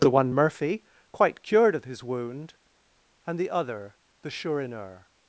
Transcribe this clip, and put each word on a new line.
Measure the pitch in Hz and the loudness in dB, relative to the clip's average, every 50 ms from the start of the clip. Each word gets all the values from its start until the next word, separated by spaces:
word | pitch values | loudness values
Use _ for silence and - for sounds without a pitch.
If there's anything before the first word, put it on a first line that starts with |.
The | - | 6
one | 139 123 139 131 127 | 6 6 6 4 4
Murphy, | 127 139 147 156 - - 147 151 202 220 _ _ _ _ _ _ - | 4 4 2 2 2 -2 -4 -4 -4 -6 _ _ _ _ _ _ 2
quite | - 208 175 - - | 2 2 2 2 -4
cured | - - 214 214 233 220 170 | -6 2 4 4 4 4 2
of | 147 - | 0 -8
his | 127 127 110 127 | -10 -14 -12 -6
wound, | 120 127 123 120 120 123 143 156 165 _ _ _ _ _ _ _ _ _ _ _ _ _ _ _ | -6 -4 -4 -4 -6 -8 -12 -14 -16 _ _ _ _ _ _ _ _ _ _ _ _ _ _ _
and | - 170 170 | -8 -4 -4
the | 185 - | -4 -2
other | - 175 156 123 113 104 101 101 _ _ _ _ _ _ - | -2 -4 -4 -4 -6 -8 -10 -14 _ _ _ _ _ _ -12
the | 226 | -12
Chourineur. | - - - 170 151 143 135 123 117 110 101 95 92 92 92 _ _ _ _ | -10 -8 -4 -4 -2 -2 -4 -6 -8 -10 -12 -14 -16 -20 -20 _ _ _ _